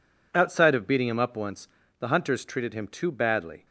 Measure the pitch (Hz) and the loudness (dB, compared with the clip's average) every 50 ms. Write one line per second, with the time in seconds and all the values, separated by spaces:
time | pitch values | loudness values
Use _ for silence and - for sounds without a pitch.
0 | _ _ _ _ _ _ - 175 180 170 - - 165 156 139 120 95 - 139 127 | _ _ _ _ _ _ 2 2 2 2 4 6 6 6 6 4 0 0 0 2
1 | 127 120 113 117 123 - - 107 104 101 98 - - _ _ _ _ _ _ _ | 2 0 0 0 0 -2 -2 -6 -6 -6 -6 -10 -16 _ _ _ _ _ _ _
2 | 123 117 139 - 143 - 131 110 - - - 135 120 113 104 110 104 98 - - | -2 0 0 0 2 0 -2 -2 -4 -8 -6 -6 -6 -4 -6 -8 -10 -10 -8 -4
3 | 170 175 139 110 120 113 110 107 85 82 78 - _ _ | -4 -4 -2 0 0 2 2 0 -2 -6 -14 -16 _ _